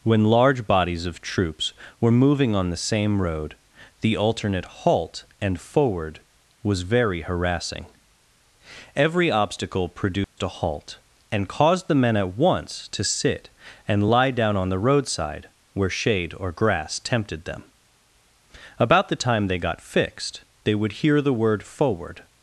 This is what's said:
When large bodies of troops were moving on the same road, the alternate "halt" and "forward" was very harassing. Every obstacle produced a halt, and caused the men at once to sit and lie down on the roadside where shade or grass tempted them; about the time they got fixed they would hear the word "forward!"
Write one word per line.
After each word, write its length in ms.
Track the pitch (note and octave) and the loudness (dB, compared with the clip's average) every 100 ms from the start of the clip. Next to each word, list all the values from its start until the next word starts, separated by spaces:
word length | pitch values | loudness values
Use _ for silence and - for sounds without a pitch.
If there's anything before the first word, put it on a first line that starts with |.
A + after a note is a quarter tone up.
When 220 | A2+ A2 | 4 4
large 400 | G#2+ A2+ C3 B2+ | 6 6 4 2
bodies 400 | G#2+ F#2+ F2 E2+ | 2 2 2 -2
of 160 | F2 E2 | -6 -8
troops 520 | - - E2+ - - - - _ | -4 -2 -2 -2 -8 -8 -20 _
were 240 | A#2 A#2+ | 4 6
moving 320 | C3+ C#3+ C3 | 4 4 2
on 160 | G2+ F2+ | 0 -2
the 60 | E2 | -4
same 440 | - A2 G#2 G2+ | -2 0 0 0
road, 360 | F2 D#2+ D#2 - _ - - _ | -2 -4 -8 -12 _ -20 -20 _
the 160 | A2 F#2 | -2 0
alternate 480 | G#2+ A2 G#2+ F#2+ - - | 0 0 -2 -4 -6 -4
"halt" 420 | F3 B2+ D#2+ - - _ | 0 0 -2 -12 -20 _
and 180 | G2+ E2+ | -4 -4
"forward" 640 | - D#3 C#3 F2+ D#2 D#2 _ _ _ _ | -2 0 0 -2 -8 -12 _ _ _ _
was 280 | G#2 F#2+ F2+ | -2 -2 0
very 320 | A#2+ A2+ F2 | 0 2 -2
harassing. 640 | D#2+ F2 F2 F2 - - E2+ _ _ _ _ _ _ _ - - - - | -4 -2 -2 -2 -6 -12 -16 _ _ _ _ _ _ _ -20 -20 -8 0
Every 340 | D3+ F3 E3+ | 0 2 2
obstacle 600 | G#2+ G#2 - G2 F#2+ F2 | 2 0 -4 -4 -2 -4
produced 520 | - G2+ F#2 G2 _ | -2 -2 -2 -6 _
a 60 | F#2 | -8
halt, 520 | - F2 D2 - - _ _ _ | -4 -4 -6 -12 -20 _ _ _
and 200 | G#2+ G2 | -4 -4
caused 380 | - D3+ F#3 - | 2 2 2 2
the 140 | D3 | 2
men 140 | A#2+ G#2+ | 4 2
at 180 | F#2+ | -2
once 540 | F#2+ F3 G#2+ - - - | 0 2 2 -4 -14 -12
to 160 | - | -4
sit 460 | G#2 - C#3+ F2 - _ - - - | -4 0 -2 -2 -10 _ -20 -14 -2
and 240 | G#2 G#2 | 0 4
lie 220 | A#2+ C3 | 4 2
down 240 | A#2+ G#2+ | 0 0
on 140 | G2+ F#2 | 0 0
the 100 | F#2 | 0
roadside 680 | A#2 C#3+ C3 - D#2 D2+ - _ _ | 2 2 0 -6 -6 -8 -14 _ _
where 180 | G2+ F#2+ | -2 -2
shade 420 | - B2+ G2 E2 | 0 0 0 -2
or 180 | - F#2 | -6 -8
grass 480 | E2 A2 F2 D2+ - | 0 0 0 -4 -10
tempted 420 | - A#2+ G2+ D#2+ | -2 -2 -2 -10
them; 220 | D#2 C#2+ - _ _ _ _ _ _ _ _ - - - | -10 -12 -14 _ _ _ _ _ _ _ _ -20 -20 -2
about 300 | A#2 F3 - | 4 4 2
the 140 | - | -4
time 260 | B2+ A2+ G2+ | 0 0 0
they 100 | F2+ | 0
got 220 | F2 - | -2 -4
fixed 640 | - F#3 A2+ - - - _ _ | -2 -2 -2 -6 -14 -14 _ _
they 120 | - | -2
would 280 | G#2+ G#2+ - | 0 -2 -2
hear 180 | D#3 D3 | 2 2
the 120 | C#3 | 2
word 280 | A#2 A2 G#2 | 2 2 0
"forward!" 640 | - - C#3+ E2+ D#2 D2+ - _ | -4 -2 -2 -2 -8 -16 -20 _